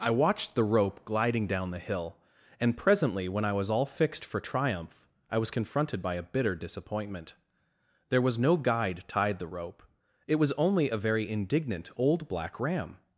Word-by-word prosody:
I - - +2
watched 200 - +2
the 120 - +4
rope 105 -3 +2
gliding 110 +1 +1
down 95 -1 -2
the 90 - -6
hill, 85 -1 -5 0.4
and 120 0 +3
presently 130 - +3
when 105 +3 -1
I 105 - +1
was 100 0 0
all 110 +5 +3
fixed 155 +2 -1
for - - -4
triumph 125 - -3 0.2
I 110 - -1
was 110 0 0
confronted 130 +1 -1
by 90 0 -2
a 90 - -5
bitter 110 +2 0
disappointment; 100 -1 -7 0.7
there 125 - +5
was 125 -2 +2
no 160 +8 +5
guide 115 - 0
tied 100 -2 0
the 90 - -6
rope, 85 0 -10 0.4
it 155 - +3
was 150 -2 +4
only 160 0 +3
a 115 - -1
very 110 0 0
indignant 105 - -2
old 155 +5 +2
black 85 -3 -5
ram. - - -3
110 Hz, 180 wpm, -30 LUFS, 95-135 Hz, 0.7 s, there